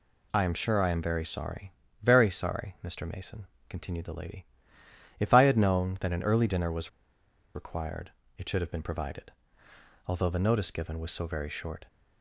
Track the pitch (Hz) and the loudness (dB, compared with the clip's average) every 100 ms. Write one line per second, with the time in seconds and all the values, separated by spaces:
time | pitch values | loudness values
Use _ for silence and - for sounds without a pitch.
0 | _ _ _ 104 92 85 - 107 92 85 | _ _ _ 0 2 0 0 2 2 0
1 | 82 82 80 - 80 82 98 _ _ _ | 0 -2 -2 -4 -6 -8 -14 _ _ _
2 | 110 127 107 - 87 90 - - 90 - | 4 6 6 0 -2 -4 -8 -10 -10 -8
3 | 85 87 - 110 98 _ _ 87 - 82 | -8 -8 -12 -14 -16 _ _ -10 -6 -6
4 | 82 82 85 92 - _ _ - - - | -6 -8 -10 -12 -18 _ _ -20 -20 -20
5 | - - 104 123 139 113 98 92 92 92 | -20 -6 6 8 8 6 4 4 0 -2
6 | 90 87 - 113 113 92 85 82 - _ | -2 0 2 2 2 2 0 -2 -6 _
7 | _ _ _ _ _ - - 85 80 85 | _ _ _ _ _ -16 -8 -6 -6 -8
8 | - _ _ - 90 95 85 80 78 78 | -12 _ _ -12 -4 -2 -2 -6 -6 -6
9 | 71 - - _ _ _ - - - _ | -6 -8 -16 _ _ _ -20 -20 -20 _
10 | - 90 92 87 101 117 95 - 80 80 | -6 0 0 2 2 2 0 -4 -6 -6
11 | 82 - 82 80 73 - 82 80 - _ | -6 -6 -4 -4 -6 -8 -8 -10 -14 _
12 | _ _ | _ _